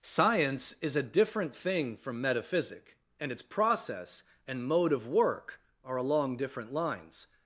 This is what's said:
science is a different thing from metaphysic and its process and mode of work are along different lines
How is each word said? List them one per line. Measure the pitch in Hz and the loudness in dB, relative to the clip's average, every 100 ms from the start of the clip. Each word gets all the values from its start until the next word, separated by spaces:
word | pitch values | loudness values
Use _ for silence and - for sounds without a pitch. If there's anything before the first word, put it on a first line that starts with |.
science | - - 190 226 139 135 - - | -2 4 4 4 2 0 -4 -2
is | 156 | -2
a | 139 | 0
different | 127 147 214 220 160 | 2 2 2 0 -4
thing | - 180 185 131 | -4 -2 0 -2
from | 107 135 117 | -4 -8 -2
metaphysic | 135 123 - 180 123 87 - _ _ _ | 0 0 2 0 0 -8 -20 _ _ _
and | 143 | -8
its | 120 | -6
process | - - 220 214 - 98 90 - - _ - | -6 0 2 2 -2 -6 -8 -12 -14 _ -8
and | 131 | -6
mode | 123 165 175 | 2 4 4
of | 135 113 | 2 2
work | 180 208 104 - - _ _ | 4 4 0 -10 -18 _ _
are | 127 | -6
along | 127 131 151 139 | -4 2 2 2
different | 123 135 127 110 | -2 -4 -6 -6
lines | 143 165 101 80 - - _ | -4 -2 -4 -10 -14 -14 _